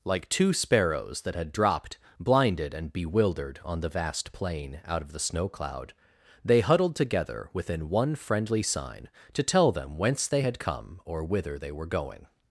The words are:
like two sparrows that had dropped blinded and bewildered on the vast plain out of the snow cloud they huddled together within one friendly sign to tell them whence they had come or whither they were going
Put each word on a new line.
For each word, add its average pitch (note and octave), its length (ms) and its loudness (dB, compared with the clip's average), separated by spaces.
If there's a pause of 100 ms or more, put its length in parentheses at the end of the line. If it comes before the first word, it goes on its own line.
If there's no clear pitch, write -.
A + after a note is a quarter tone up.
like F#2 260 -2
two F#3+ 240 4
sparrows D#2 680 2
that F2+ 140 -4
had E2 160 -4
dropped G2+ 460 0 (220)
blinded F#2 540 2
and D#2 180 -6
bewildered E2 720 0
on E2 180 -4
the D#2+ 80 -2
vast D#2+ 440 -4
plain D#2 540 -6
out E2 160 -2
of D2 120 -12
the D#2+ 60 -10
snow F2 300 -2
cloud C#2 440 -8 (500)
they A#2+ 180 8
huddled E3 340 4
together D#2 580 -2
within E2 360 -4
one B2 260 2
friendly A2 480 0
sign C2 460 -6 (240)
to C#3+ 100 0
tell E3+ 280 4
them D2 260 -6
whence A#2 300 0
they C#3+ 140 2
had B2+ 200 -2
come C2+ 460 -6
or D#2+ 200 -4
whither D#2+ 320 -2
they C#2 140 -10
were D2+ 160 -8
going D#2+ 400 -4 (240)